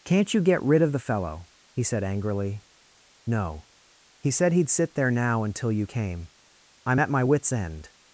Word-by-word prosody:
"Can't 195 +3 +2
you 220 - +3
get 180 -1 +4
rid 155 +5 +5
of 165 -3 +4
the 140 - -2
fellow?" 85 -7 -5 0.3
he 125 - -2
said 115 -3 -1
angrily. 100 +1 -4 0.6
"No. 95 -9 -4 0.5
He 140 - -1
said 175 +6 +4
he'd 175 -5 +3
sit 165 +5 +3
there 135 -3 +2
now 120 -2 +1
until 105 +2 -3
you 105 -1 -2
came. 95 -7 -7 0.6
I'm 130 +3 +3
at 150 -2 +2
my 135 -2 +2
wits' 140 0 +3
end!" 80 -9 -6
120 Hz, 185 wpm, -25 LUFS, 100-145 Hz, 0.6 s, rid